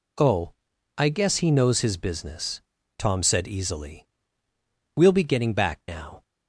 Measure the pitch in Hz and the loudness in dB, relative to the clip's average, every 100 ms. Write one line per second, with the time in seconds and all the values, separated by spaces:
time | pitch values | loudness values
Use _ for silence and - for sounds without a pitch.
0 | _ - 143 92 85 _ _ _ _ - | _ 0 2 2 -4 _ _ _ _ -2
1 | 151 151 196 - 170 139 123 117 117 90 | -2 0 -2 0 2 4 4 2 -2 -4
2 | 98 82 80 78 - - _ _ _ - | -6 -8 -10 -10 -10 -10 _ _ _ -4
3 | - 92 87 95 90 98 92 78 73 78 | -2 0 0 0 -2 -6 -6 -8 -10 -16
4 | _ _ _ _ _ _ _ _ _ - | _ _ _ _ _ _ _ _ _ 4
5 | 185 190 151 127 117 101 92 76 - 82 | 6 6 0 0 0 0 -2 -4 -12 -12
6 | 76 78 _ _ | -14 -18 _ _